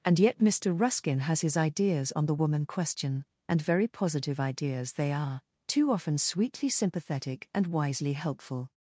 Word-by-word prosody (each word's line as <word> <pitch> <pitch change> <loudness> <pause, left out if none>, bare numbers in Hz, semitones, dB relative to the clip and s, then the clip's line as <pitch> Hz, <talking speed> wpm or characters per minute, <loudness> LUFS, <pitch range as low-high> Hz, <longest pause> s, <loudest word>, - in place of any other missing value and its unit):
And 175 -1 +5
yet 220 +6 +5
Mister 205 -3 +4
Ruskin 170 - +1
has 160 +2 +1
his 160 -1 0
ideas 160 -2 +1
on 150 -1 0
the 155 -1 0
woman 150 -1 +1
question, 145 -5 -3 0.2
and 170 -2 +2
very 175 +8 +3
positive 150 - -2
ideas 135 -2 -3
they 145 -2 -1
are 140 -2 -3 0.3
too 290 -1 +3
often 165 - 0
sweetly 225 - 0
sympathetic 150 - -2
and 200 -1 +2
wisely 145 -3 -1
helpful. 135 -3 -6
155 Hz, 160 wpm, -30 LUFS, 140-180 Hz, 0.3 s, And